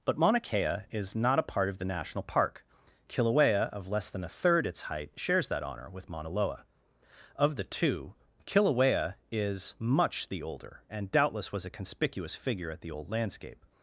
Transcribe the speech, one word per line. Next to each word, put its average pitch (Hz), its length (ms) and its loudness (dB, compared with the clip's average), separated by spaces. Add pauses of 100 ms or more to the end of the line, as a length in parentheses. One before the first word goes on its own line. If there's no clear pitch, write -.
But 123 140 2
Mauna 196 220 6
Kea 98 500 0
is 101 260 -4
not 123 240 4
a 156 40 0
part 98 260 0
of 95 80 -6
the 95 80 -4
national 92 380 -4
park; - 420 0 (420)
Kilauea, 117 640 4
of 95 180 -8
less 104 220 0
than 95 140 -4
a 85 60 -6
third 170 360 2
its 87 180 -4
height, 76 320 -6
shares 180 340 0
that 76 140 -2
honor 65 260 -8
with 92 200 -12
Mauna 80 200 -6
Loa. 90 360 -2 (680)
Of 151 200 2
the 110 80 -4
two, 92 520 0 (300)
Kilauea 123 720 2 (160)
is 101 460 -2
much 123 520 0
the 90 120 -4
older, 73 480 -10
and 101 220 -6
doubtless 143 400 2
was 95 140 -4
a 92 40 -6
conspicuous - 680 -4
figure 90 360 -4
at 78 100 -10
the 82 100 -8
old 76 200 -8
landscape. 104 560 -4 (180)